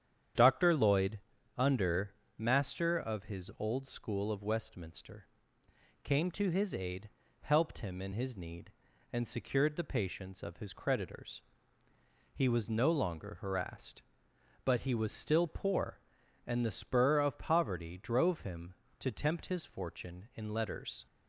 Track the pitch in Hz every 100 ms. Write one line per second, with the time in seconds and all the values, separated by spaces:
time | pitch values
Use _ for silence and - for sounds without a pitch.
0 | _ _ _ - 123 - 180 156 107 98
1 | 95 104 _ _ _ - 139 127 92 85
2 | 101 _ _ - 113 131 139 - 170 170
3 | 113 107 - 98 90 - 107 127 135 -
4 | - 98 104 104 104 113 - - 82 -
5 | - 107 - _ _ _ _ _ _ _
6 | - 143 175 - 202 175 202 120 92 92
7 | 104 _ _ _ - 151 165 - 101 92
8 | 98 98 131 104 82 85 - _ _ _
9 | _ 120 117 120 - 135 151 147 160 127
10 | 95 - 95 95 98 - 104 - - 123
11 | 87 - - - _ _ _ _ _ _
12 | _ _ _ - 131 120 107 110 139 165
13 | 95 82 101 90 98 92 - - - -
14 | _ _ _ _ _ _ - 123 135 117
15 | 110 - - 156 170 - 196 165 87 -
16 | _ _ _ _ - 120 117 - - 127
17 | 131 151 147 - - 165 131 87 82 90
18 | - 117 175 165 98 85 87 - _ _
19 | 131 - 147 165 - 180 - - 87 -
20 | 90 87 101 - 107 107 104 82 - -
21 | - _